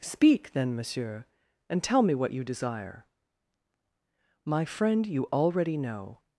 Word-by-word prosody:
"Speak, 300 -3 +4
then, 130 -3 -1
monsieur, 115 -1 -6 0.4
and 175 +1 -1
tell 260 +3 +5
me 195 - +4
what 130 -1 -2
you 130 0 -5
desire." 120 -5 -7 1.4
"My 155 +1 0
friend, 220 +5 +1
you 140 -10 -2
already 165 +2 +1
know. 115 -9 -7
140 Hz, 130 wpm, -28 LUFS, 120-175 Hz, 1.4 s, tell